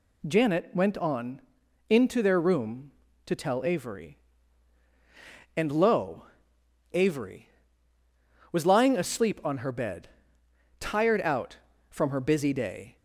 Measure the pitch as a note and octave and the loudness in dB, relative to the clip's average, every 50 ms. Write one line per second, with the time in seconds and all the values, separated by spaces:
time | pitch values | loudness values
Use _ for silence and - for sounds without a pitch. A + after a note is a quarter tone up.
0 | _ _ _ _ - D#3 D3 G#3 B3+ A#3 E3+ E3+ - - - F3+ F#3 G#3 G3 - | _ _ _ _ -8 2 2 4 4 4 2 0 -2 -4 -2 0 0 0 0 -2
1 | F3 D#3+ C#3 A#2+ A#2 B2 C3 - _ _ _ _ _ _ _ _ _ _ A3 A#3 | -4 -2 -2 -2 -6 -8 -12 -14 _ _ _ _ _ _ _ _ _ _ 4 4
2 | B3+ B3 - B3 G#3 G3 F#3 F3+ D#3 F#3 F#3 D3 A2+ G#2+ A#2 B2+ C#3 C#3 _ _ | 4 4 0 0 2 2 2 4 2 2 0 0 -2 -6 -8 -10 -14 -20 _ _
3 | _ _ _ _ _ - F3+ - - D3+ B2 B2+ - F3 F3+ D#3 A#2+ A#2+ G2+ G2 | _ _ _ _ _ -8 -6 -4 -4 -4 -4 -2 -2 -2 -2 -4 -6 -10 -12 -12
4 | D#2+ - C#3+ _ _ _ _ _ _ _ _ _ _ _ _ _ _ _ _ _ | -14 -18 -20 _ _ _ _ _ _ _ _ _ _ _ _ _ _ _ _ _
5 | _ _ _ - - - - - - _ _ D#3+ D#3+ D3 C#3 D#3 F3+ A3+ A3+ C3+ | _ _ _ -20 -20 -20 -20 -20 -20 _ _ -4 -2 0 2 4 4 4 4 2
6 | G2 F2+ E2 A2+ - - _ _ _ _ _ _ _ _ _ _ _ _ - F3 | 0 -4 -10 -16 -18 -20 _ _ _ _ _ _ _ _ _ _ _ _ 0 0
7 | F#3 G3 D#3 C#3 G#2+ F#2 F#2+ F#2+ - _ _ _ _ _ _ _ _ _ _ _ | 0 0 0 -4 -10 -12 -14 -20 -20 _ _ _ _ _ _ _ _ _ _ _
8 | _ _ _ _ _ _ _ _ - _ - E3+ D3 F#3 F#3+ A3 B3+ C4+ C4 F#3 | _ _ _ _ _ _ _ _ -16 _ -4 0 4 6 6 6 6 4 2 0
9 | E3+ - - - A3+ G#3+ F3 - - D3+ C#3 C3 A#2+ C#3 B2 B2+ B2 G#2 F2+ - | -2 -4 -2 -2 -2 -2 -2 -4 -6 -6 -6 -4 -6 -6 -6 -4 -6 -6 -6 -10
10 | C3 - _ _ _ _ _ _ _ _ _ _ _ _ _ _ - - - G#3+ | -14 -20 _ _ _ _ _ _ _ _ _ _ _ _ _ _ -10 -4 -2 0
11 | A3+ A3+ A3+ G3+ - D#3+ C#3+ A#2+ G2+ - - - _ _ _ _ _ _ - - | 2 2 0 0 0 -2 -2 -2 -4 -8 -14 -20 _ _ _ _ _ _ -4 -2
12 | D#3 C#3 C3+ C#3 A#2+ C3+ D#3 D3+ C3+ D3 C#3+ C3+ A#2 F#2 G2 G#2 G2 A#2+ _ _ | -2 -2 -2 -4 0 0 0 2 2 -2 -2 -2 -4 -6 -6 -10 -16 -18 _ _